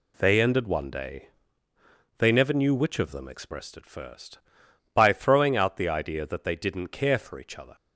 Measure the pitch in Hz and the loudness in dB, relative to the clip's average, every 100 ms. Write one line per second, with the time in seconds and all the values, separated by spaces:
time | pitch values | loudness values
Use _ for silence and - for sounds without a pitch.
0 | _ - 95 104 120 127 110 80 69 67 | _ 0 2 4 4 0 0 -4 -4 -10
1 | 67 67 - _ _ _ _ _ _ _ | -10 -12 -18 _ _ _ _ _ _ _
2 | _ _ 113 117 135 147 139 131 156 - | _ _ 4 4 4 2 2 2 0 -2
3 | 82 71 65 - - 69 - - - - | -4 -6 -12 -14 -12 -12 -12 -18 -16 -14
4 | 65 58 - - _ _ _ _ _ - | -14 -16 -20 -20 _ _ _ _ _ 4
5 | 107 - - 139 143 123 95 - 87 78 | 4 4 4 4 4 2 0 0 -2 -2
6 | 76 78 76 87 90 85 101 92 90 - | -4 -6 -4 -6 -4 -4 -4 -4 -8 -4
7 | 139 131 - 67 - - 67 - _ | 0 0 -4 -18 -16 -18 -18 -20 _